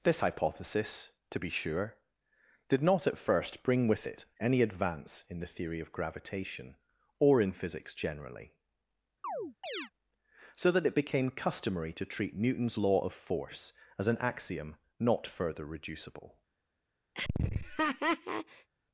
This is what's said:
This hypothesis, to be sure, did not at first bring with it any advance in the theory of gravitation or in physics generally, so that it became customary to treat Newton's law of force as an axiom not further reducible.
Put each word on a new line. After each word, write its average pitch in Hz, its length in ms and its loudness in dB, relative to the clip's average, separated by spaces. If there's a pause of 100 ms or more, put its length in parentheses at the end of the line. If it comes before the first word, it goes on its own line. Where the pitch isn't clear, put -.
This 165 180 6
hypothesis, - 920 0 (180)
to - 80 -4
be 87 120 -4
sure, 101 460 -2 (720)
did 135 120 6
not 180 240 4
at - 120 2
first - 460 0
bring 127 220 4
with 107 220 2
it - 220 -10 (120)
any 123 220 2
advance 92 680 0
in 87 120 -8
the 82 80 -6
theory 82 340 -6
of 78 100 -10
gravitation 80 840 -8 (440)
or 143 220 8
in 95 100 4
physics - 440 -6
generally, 67 640 -8 (2000)
so - 160 4
that 175 160 2
it 131 80 2
became 139 360 2
customary 85 640 -2
to - 120 -6
treat - 300 -4
Newton's 117 420 0
law 98 220 4
of 95 120 -4
force - 600 -4 (260)
as 98 80 0
an 113 120 2
axiom 78 580 -4 (240)
not 117 260 2
further 78 400 -4
reducible. - 680 -10 (2500)